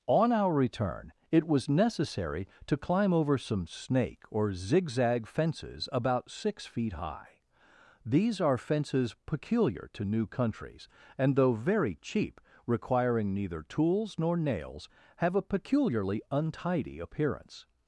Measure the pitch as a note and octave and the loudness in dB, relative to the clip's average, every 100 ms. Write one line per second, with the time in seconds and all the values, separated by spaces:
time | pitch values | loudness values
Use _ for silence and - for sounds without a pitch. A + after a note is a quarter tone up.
0 | - D3 A#3 A3+ G3 D3 B2+ - F#2+ A1+ | 4 4 4 4 2 2 2 0 -4 -4
1 | - _ _ D#3+ E3 C#3+ - C#3+ A#3 - | -12 _ _ 2 4 0 4 2 2 0
2 | - - D#2+ D2+ G2 - - D3 - F3+ | -4 -2 -4 -4 -8 -14 -4 -4 0 2
3 | G3+ E3+ D3 C#3 - G2+ E2 - - B2+ | 4 2 2 0 0 -2 -2 -10 0 0
4 | G2+ - - A2 G#2+ F#2 F#2 E3+ F3 A#2+ | 0 -6 -6 -2 -2 -2 2 2 2 0
5 | A#2+ A#2+ A2 - D#3+ - A#2+ - - C3 | 2 0 -2 -2 -2 -2 -12 -10 -4 -2
6 | B2+ B2 - - G#3+ - - - A2+ F2 | 0 -2 -4 -6 -6 -6 -10 -4 -4 -4
7 | E2 - - _ _ _ _ - - _ | -8 -10 -16 _ _ _ _ -20 -20 _
8 | A2+ C#3 A3+ G3+ E3 B2 - D3+ C#3+ C3+ | 0 2 2 0 0 0 0 -2 0 0
9 | A#2+ - - D3+ - A#3+ E3+ F2 - - | 0 -4 -8 -8 0 2 2 0 -10 -6
10 | G2 A2 G#2+ - A#2+ - A#1+ - - - | -2 0 0 0 -2 -2 -14 -16 -20 -20
11 | - - C3+ C3+ C3 A2+ C3 G#3+ C3 D#2+ | -18 -2 2 4 4 2 0 0 0 -4
12 | - G#3+ - - _ - - A#2 - B2+ | -4 -2 -2 -6 _ -12 -2 -2 2 2
13 | B2 A#2 G2+ G2 G2 E2 - - E3 G3 | 4 2 0 -2 -2 -6 -6 0 2 2
14 | A3 - D#3+ F3 D3+ G2 C2+ C2+ - _ | -2 -2 0 0 0 -2 -4 -12 -16 _
15 | - - E3+ F#3+ - G3 - C#4 B3 A2+ | -20 -2 0 0 -2 -6 0 2 2 2
16 | G2 G#2 - C#3+ D#3+ - E3+ F3+ - D2 | 0 -2 -2 -2 -2 -4 -4 -2 -4 -8
17 | E2+ - D3 - - - - _ | -10 -2 -2 -2 -10 -20 -20 _